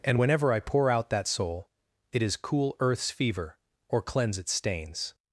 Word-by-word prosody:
And 125 -3 +4
whenever 145 +1 +5
I 110 - +2
pour 140 +4 +2
out 115 -1 +2
that 100 -3 -1
soul, 85 +3 -2 0.4
it 125 -2 +1
is 105 -3 +1
cool 140 -2 -1
earth's 125 -1 +1
fever 95 - -3 0.3
or - - +2
cleanse 115 -7 -1
its 90 - -2
stains. 85 -5 -3
115 Hz, 180 wpm, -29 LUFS, 95-130 Hz, 0.4 s, whenever